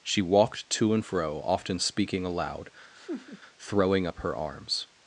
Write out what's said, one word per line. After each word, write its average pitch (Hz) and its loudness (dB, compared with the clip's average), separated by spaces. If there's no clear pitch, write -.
She - 0
walked 101 4
to 110 4
and 110 0
fro, 78 -2
often 95 0
speaking 95 -2
aloud, 82 -4
throwing 95 2
up 82 -6
her 78 -4
arms. 73 -6